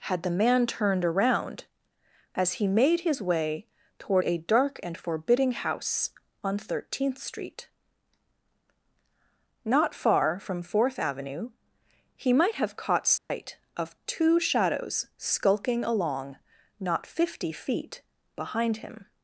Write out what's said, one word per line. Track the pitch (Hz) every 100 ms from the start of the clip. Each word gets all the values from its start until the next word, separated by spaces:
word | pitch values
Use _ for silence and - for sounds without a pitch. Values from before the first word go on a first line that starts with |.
Had | - 180
the | 175
man | 175 233 247
turned | 240 - 208 190
around | 175 170 247 - - - - _ _ _ _ _ _
as | - 185
he | - 202
made | 196 285 339
his | 339 285
way | 180 170 156 156 - _ _ _
toward | - 190
a | 180 170
dark | 170 226 277 -
and | 175 165
forbidding | - 160 160 240 262
house | 233 165 147 - - - - _ _
on | 196 202
Thirteenth | - 165 - - 269 262
Street, | - - - - - _ _ _ _ _ _ _ _ _ _ _ _ _ _ _ _ _ _ _ 220
not | 269 -
far | - 240 165 139 185
from | - 175
Fourth | 170 214 254 262
Avenue, | 151 135 135 143 247 _ _ _ _ _ _ _
he | 254
might | 247 370 427
have | 226 -
caught | - 180 -
sight | - _ 135 - - _ -
of | 165 _ -
two | - 320 330
shadows | 339 233 185 - - - - _
skulking | - - 202 208 226 240
along | 240 226 165 135 139 135 _ _ _ _
not | 185 170 -
fifty | - 339 - -
feet | - - 214 - - _ _ _ -
behind | 160 - 233 220
him. | - - - _